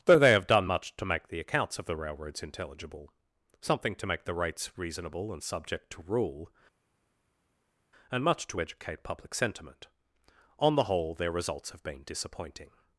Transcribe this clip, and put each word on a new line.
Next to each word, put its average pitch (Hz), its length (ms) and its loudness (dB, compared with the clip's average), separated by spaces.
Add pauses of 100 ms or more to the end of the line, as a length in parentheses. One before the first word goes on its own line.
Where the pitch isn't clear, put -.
Though 170 140 10
they 135 120 10
have 101 160 6
done 101 200 6
much 90 320 0
to - 80 -6
make 87 220 0
the 85 120 -6
accounts 117 380 -2
of 101 80 -10
the 85 100 -4
railroads 76 460 -8
intelligible, 76 680 -12 (500)
something 120 340 -2
to - 120 -8
make 87 160 -2
the 87 100 -6
rates 85 440 -4
reasonable 87 560 -6
and 76 100 -10
subject - 480 -8
to - 100 -14
rule, 82 500 -4 (1600)
and 123 120 0
much 160 260 0
to 92 120 -4
educate - 440 -8
public - 320 -10
sentiment, 90 520 -6 (720)
on 151 160 4
the 135 100 4
whole 85 300 0
their 85 180 -2
results 85 400 -4
have - 120 -20
been 69 200 -10
disappointing. - 680 -10 (300)